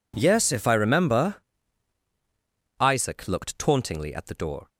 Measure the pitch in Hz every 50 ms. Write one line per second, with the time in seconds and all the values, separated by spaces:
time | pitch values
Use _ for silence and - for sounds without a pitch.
0 | _ _ - 101 117 170 208 226 - - 135 110 - 123 117 107 107 107 135 175
1 | 185 143 113 117 151 202 196 - _ _ _ _ _ _ _ _ _ _ _ _
2 | _ _ _ _ _ _ _ _ _ _ _ _ _ _ _ _ 127 135 135 123
3 | - - - - - - 92 - - - - - - - 147 131 - - 82 78
4 | 76 76 65 73 - - - - 92 78 71 64 - _ _